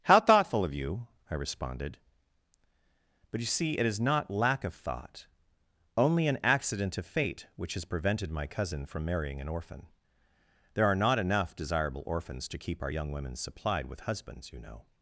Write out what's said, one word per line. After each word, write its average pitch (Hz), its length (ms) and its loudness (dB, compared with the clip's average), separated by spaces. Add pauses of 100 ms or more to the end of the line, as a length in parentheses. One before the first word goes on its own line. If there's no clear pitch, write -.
"How 196 140 10
thoughtful 208 460 6
of 76 80 -2
you," 78 340 -4 (220)
I - 60 -2
responded. 69 640 -6 (1300)
"But 113 100 -4
you 117 60 -4
see 160 320 0
it 117 80 2
is 107 140 0
not 139 320 2
lack 120 340 0
of 85 100 -4
thought, - 520 -8 (720)
only 160 280 4
an 139 160 0
accident 104 540 0
of 92 100 -4
fate, - 420 -6 (100)
which 87 160 -6
has 87 100 -6
prevented 90 480 -2
my 76 140 -4
cousin 78 400 -4
from 78 180 -6
marrying 76 380 -2
an 73 80 -6
orphan. 82 380 -8 (840)
There 107 120 4
are 98 100 4
not 113 240 4
enough 95 340 0
desirable 76 520 -2
orphans 80 420 -4
to - 100 -10
keep 85 240 -6
our 71 100 -4
young 76 200 -4
women 69 240 -6
supplied 71 520 -6
with - 160 -12
husbands, - 500 -8
you 62 80 -12
know." 55 240 -16 (180)